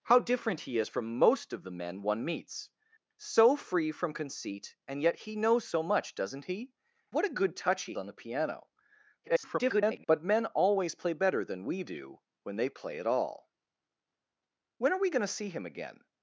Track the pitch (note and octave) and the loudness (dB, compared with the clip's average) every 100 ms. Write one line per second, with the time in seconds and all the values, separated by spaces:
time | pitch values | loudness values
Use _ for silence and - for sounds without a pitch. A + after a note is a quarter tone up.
0 | - A#3+ F#3 B3 A3+ E3+ - A#2 G#2+ B2+ | 6 4 6 0 0 -4 0 0 0 -2
1 | A2+ A#2+ F3+ - - G#2+ F2 F2+ F2 F#2 | -4 6 6 6 -2 -8 -6 -6 -4 -2
2 | G2+ G#2+ C#3+ C#3 - - - _ _ _ | 0 0 -2 -4 -8 -14 -14 _ _ _
3 | _ _ - - A3+ C#4+ - F3+ D#3 D3+ | _ _ 0 6 6 6 0 -2 -2 -2
4 | D#3+ D3+ C#3+ - G#2+ G2+ - _ - C#3 | -6 -4 -8 -6 -8 -8 -12 _ -10 0
5 | D#3+ E3 G#3+ G#3+ A3 A#3 - D#3+ E3 - | 0 0 -8 0 4 4 2 -2 2 0
6 | - - G2 C3+ D#3+ F#3+ B3+ _ _ _ | 0 -4 -4 -4 -6 -6 -8 _ _ _
7 | _ C4 F#4 C4 F#3+ - F#3 F#3 - G2 | _ -2 -2 0 -2 0 -2 0 -4 -8
8 | F#2+ - A#2 B2 D3+ D#2 - _ _ _ | -8 -12 -6 -2 -2 -4 -14 _ _ _
9 | _ _ - E3+ - - B3 G3+ G#3 G3 | _ _ 0 0 2 0 2 2 2 -2
10 | - D#3+ F3 A3 A3+ - F#3 G3+ F3 - | 2 2 4 0 0 0 2 2 0 -2
11 | F3 D#3 F#3+ C3+ F#2 F#2 G2+ F#2 G#2 D#2 | -4 0 0 0 -2 -6 -4 -6 -6 -10
12 | C2+ C#2 _ _ G2+ G2+ C3 - F2 D2+ | -12 -18 _ _ -8 -2 -4 -4 -8 -4
13 | G2 B2+ D#2 - _ _ _ _ _ _ | 0 0 0 -6 _ _ _ _ _ _
14 | _ _ _ _ _ _ _ _ B3+ F#4 | _ _ _ _ _ _ _ _ 0 2
15 | F#4+ D4 G3+ - G#3 D#3+ F2 E2+ C#2+ G1+ | 2 0 -2 -4 -6 -6 -8 -8 -10 -12
16 | _ _ | _ _